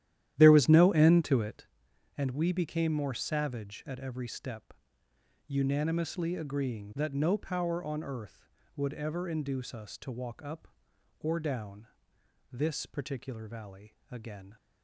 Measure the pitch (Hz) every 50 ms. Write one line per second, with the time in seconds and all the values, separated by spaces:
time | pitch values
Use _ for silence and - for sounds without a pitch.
0 | _ _ _ _ _ _ _ - 156 156 151 151 139 - 156 160 175 190 202 156
1 | 156 160 175 170 160 - 139 120 107 110 - - - _ _ _ _ _ _ _
2 | _ _ _ - 143 131 123 143 165 180 180 180 170 - - 165 165 160 156 147
3 | 143 139 123 - - - 156 151 151 143 123 117 104 98 101 - - - 131 127
4 | 131 135 120 127 123 120 - - - 135 113 110 _ _ - _ _ _ _ _
5 | _ _ _ _ _ _ _ _ _ - 139 139 135 135 139 143 151 160 165 170
6 | 165 - - 180 170 170 175 180 160 139 143 143 139 127 117 107 101 101 107 135
7 | 151 151 135 139 151 165 202 208 - - 180 180 175 170 170 175 - 151 151 151
8 | 160 143 135 120 107 - - _ _ _ _ _ _ _ _ 143 139 139 139 147
9 | 147 156 151 175 180 180 160 156 143 139 135 131 123 - - 113 107 - - -
10 | - 131 120 120 127 120 120 - - 143 156 - - - _ _ _ _ _ _
11 | _ _ _ _ - 156 165 165 151 151 135 117 107 101 98 104 110 - _ _
12 | _ _ _ _ _ _ _ _ _ _ 123 120 147 165 - - - - - 147
13 | 131 - 139 123 - - 120 113 110 104 113 113 107 101 95 95 104 107 _ _
14 | _ _ 127 117 110 117 104 98 95 98 110 _ _ _ _ _